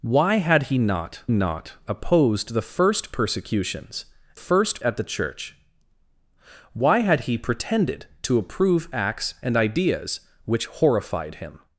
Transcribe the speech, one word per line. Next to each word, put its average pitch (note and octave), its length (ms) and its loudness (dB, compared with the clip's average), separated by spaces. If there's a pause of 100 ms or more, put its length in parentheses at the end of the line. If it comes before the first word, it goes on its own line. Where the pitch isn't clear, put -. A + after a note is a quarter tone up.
Why D3+ 360 2
had D#3+ 260 4
he C3 160 0
not F#2+ 520 -2
not F#2 440 0 (140)
opposed A2+ 680 2
the A2 80 0
first - 480 -2
persecutions G2 920 -4 (300)
first - 480 0
at A#2+ 140 0
the - 80 -4
Church? - 560 -8 (1120)
Why D3+ 300 4
had F#3 200 2
he A#2 160 -2
pretended - 680 -2 (160)
to B2 160 2
approve E3+ 560 2
acts A2 500 -4
and B2 140 -2
ideas A2 640 0 (240)
which A2+ 220 -2
horrified G2 680 0
him? D#2 240 -14 (180)